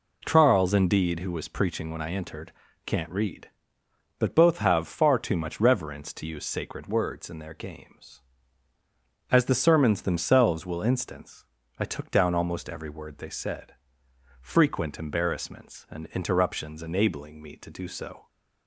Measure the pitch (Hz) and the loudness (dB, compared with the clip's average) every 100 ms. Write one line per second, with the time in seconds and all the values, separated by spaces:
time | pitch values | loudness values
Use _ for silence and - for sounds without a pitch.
0 | _ _ - 160 147 101 92 101 92 101 | _ _ 2 6 8 6 4 4 4 4
1 | 87 85 92 85 - - 95 - 80 80 | 2 -2 -4 -6 -8 -2 -2 -2 -6 -6
2 | 80 95 90 76 80 _ _ _ - 98 | -4 -4 -6 -10 -14 _ _ _ -4 -4
3 | 78 92 107 - - _ _ _ _ _ | -2 -2 -4 -4 -20 _ _ _ _ _
4 | _ _ 110 - 170 160 107 85 85 - | _ _ 0 6 4 4 2 2 0 0
5 | 156 127 - 90 80 - 117 117 78 73 | 2 2 0 -2 -2 2 2 2 -2 -10
6 | - - 80 76 - - 73 78 78 113 | -12 -10 -8 -8 -6 -8 -8 -10 -4 -2
7 | 87 67 - 80 78 82 104 73 - _ | -2 -6 -12 -10 -12 -12 -12 -14 -20 _
8 | - - _ _ _ _ _ _ _ _ | -20 -20 _ _ _ _ _ _ _ _
9 | _ _ _ 127 123 127 - 160 127 101 | _ _ _ 2 4 2 4 6 4 2
10 | - 87 - 131 113 82 90 87 104 127 | 0 -2 4 6 6 2 -4 -2 0 0
11 | - 73 - - _ _ _ - 104 - | -4 -12 -16 -20 _ _ _ -8 -6 -6
12 | - 101 90 87 87 85 - 82 78 76 | 0 2 2 0 0 -4 -8 -10 -10 -10
13 | 78 73 78 - 104 80 - _ _ _ | -12 -12 -12 -8 -8 -8 -12 _ _ _
14 | _ _ _ - - 170 151 - 80 71 | _ _ _ -20 0 2 2 2 -4 -4
15 | 80 85 87 76 - - - - _ 87 | -4 -2 0 -2 -8 -14 -16 -20 _ -12
16 | 78 95 90 90 90 - 76 78 80 90 | -6 -6 0 0 0 -2 -10 -10 -4 0
17 | 107 71 76 78 78 - - - 90 - | 0 0 -12 -14 -16 -16 -14 -10 -10 -10
18 | 78 - _ _ _ _ | -12 -14 _ _ _ _